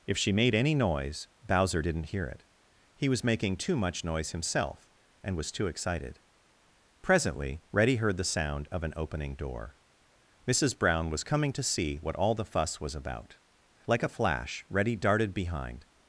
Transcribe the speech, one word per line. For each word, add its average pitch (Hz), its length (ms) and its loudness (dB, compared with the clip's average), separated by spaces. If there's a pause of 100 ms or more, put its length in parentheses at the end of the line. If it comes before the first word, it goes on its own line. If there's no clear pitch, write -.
If - 100 0
she - 160 2
made 113 220 6
any 135 180 4
noise, 78 540 0 (180)
Bowser 92 380 4
didn't 80 300 -2
hear 95 140 -2
it. - 180 -12 (520)
He 143 120 -2
was 127 160 0
making 110 340 0
too - 180 -2
much 92 280 -2
noise 80 280 -2
himself - 580 -4 (340)
and 95 120 -2
was 76 160 -4
too 104 160 -2
excited. 80 520 -4 (800)
Presently 73 600 0 (100)
Reddy 113 240 6
heard 110 220 2
the 92 60 -2
sound 73 480 -2
of 85 120 -4
an 80 120 -4
opening 76 400 -4
door. 62 400 -8 (680)
Missus 127 280 2
Brown 82 360 2
was 78 140 -4
coming 147 280 0
to 135 120 -4
see 76 340 0
what 80 180 -4
all 101 180 2
the 104 120 -4
fuss - 340 -2
was 73 160 -6
about. 67 420 -10 (480)
Like 117 180 2
a - 40 -2
flash 73 640 -2
Reddy 107 260 2
darted 104 380 2
behind 71 520 -6 (220)